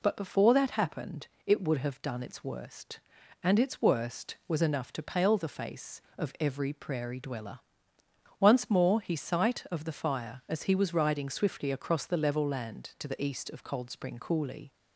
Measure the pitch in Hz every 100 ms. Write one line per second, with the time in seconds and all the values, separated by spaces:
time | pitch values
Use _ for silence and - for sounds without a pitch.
0 | 208 - 196 - 208 254 269 - 170 -
1 | - 156 - _ - 208 170 143 143 135
2 | 143 123 123 - 135 123 120 - - -
3 | _ _ - - 175 208 262 - 220 120
4 | 120 - - - - 156 160 143 120 -
5 | - 180 190 214 156 - 120 - - -
6 | _ - 147 - 147 135 139 147 - 127
7 | 120 127 131 117 107 - _ _ _ _
8 | _ _ _ _ 196 247 - 190 175 214
9 | - 160 - 170 214 - - 160 160 -
10 | 156 135 113 123 - - - 190 185 165
11 | 151 147 139 - 208 - 139 135 - 165
12 | - 170 170 151 147 135 113 127 123 -
13 | 139 131 143 131 - - - 131 123 -
14 | 127 123 - 165 139 120 139 _ _